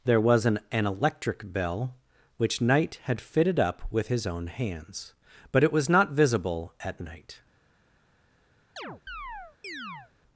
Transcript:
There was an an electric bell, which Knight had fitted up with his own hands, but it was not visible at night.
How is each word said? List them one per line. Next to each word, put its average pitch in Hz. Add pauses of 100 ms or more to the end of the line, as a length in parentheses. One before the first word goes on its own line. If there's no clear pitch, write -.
There 117
was 117
an 107 (120)
an 107
electric 104
bell, 95 (440)
which -
Knight 139
had 120
fitted 165
up 87
with 113
his 120
own 87
hands, 87 (380)
but 131
it 156
was 147
not 180
visible 95
at 92
night. 80 (3000)